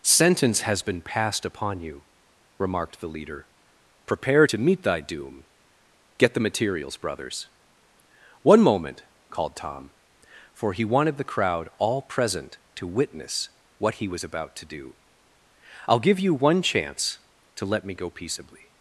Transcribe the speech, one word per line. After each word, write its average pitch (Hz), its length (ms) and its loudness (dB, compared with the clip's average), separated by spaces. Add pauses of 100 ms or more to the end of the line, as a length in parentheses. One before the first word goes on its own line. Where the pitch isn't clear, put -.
"Sentence 160 580 4
has 104 200 0
been 90 220 -6
passed - 420 -2
upon 98 340 -4
you," 78 260 -12 (520)
remarked 92 440 -4
the 85 80 -8
leader. 78 400 -12 (580)
"Prepare 143 400 4
to 120 120 0
meet 156 260 2
thy 85 180 0
doom! 69 440 -12 (720)
Get - 180 6
the 120 60 0
materials, 95 540 -2
brothers!" 69 540 -10 (920)
"One 208 200 10
moment!" 92 420 2 (260)
called 76 280 -6
Tom, 69 360 -12 (600)
for 104 200 -4
he 104 120 -2
wanted 139 320 0
the 139 140 -8
crowd 87 380 -2 (100)
all 120 220 -2
present 92 580 -4 (160)
to 92 120 -10
witness 87 600 -4 (280)
what 107 180 -2
he 107 120 -6
was 90 160 -6
about 80 340 -10
to - 80 -16
do. 71 300 -16 (920)
"I'll 117 100 6
give 185 220 2
you 190 140 2
one 151 260 4
chance - 600 -4 (340)
to - 100 -8
let 98 180 -4
me 95 120 -10
go 87 160 -8
peaceably. - 680 -14